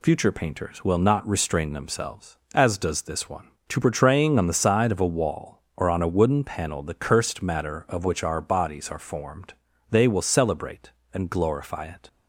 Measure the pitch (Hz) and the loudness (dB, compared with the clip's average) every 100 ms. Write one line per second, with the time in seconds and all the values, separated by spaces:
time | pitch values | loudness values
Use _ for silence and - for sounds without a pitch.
0 | - 165 107 - 82 - - - 95 87 | 2 4 2 0 -8 -8 -12 -4 0 2
1 | 95 107 110 101 - 87 78 73 69 - | 4 2 0 -2 0 0 -2 -6 -10 -10
2 | - - - _ _ 156 127 104 127 - | -10 -12 -20 _ _ 2 2 2 -4 -4
3 | - 78 - 80 - _ _ - 123 - | -6 -10 -10 -14 -18 _ _ 0 0 4
4 | 131 139 156 135 87 82 107 101 117 92 | 4 6 4 2 2 2 2 2 2 2
5 | 90 82 80 76 - _ _ - 90 85 | 0 0 -2 -4 -14 _ _ -2 0 2
6 | 85 90 120 143 139 - 78 73 71 85 | 0 4 4 4 -2 -6 -8 -8 -10 -8
7 | - 117 - - 90 80 76 80 - 87 | 2 2 2 -4 -4 -4 -4 -8 -8 -4
8 | 90 82 82 80 82 92 80 76 - 76 | -2 -2 -2 -4 0 0 0 -6 -12 -12
9 | - 78 71 73 90 - _ _ _ 110 | -10 -10 -10 -14 -18 -20 _ _ _ 2
10 | 123 95 - - 120 78 - - - _ | 4 2 2 2 2 0 -8 -14 -20 _
11 | _ - 87 90 82 71 - 78 78 82 | _ -6 -4 0 0 -2 -8 -10 -10 -16
12 | - _ | -20 _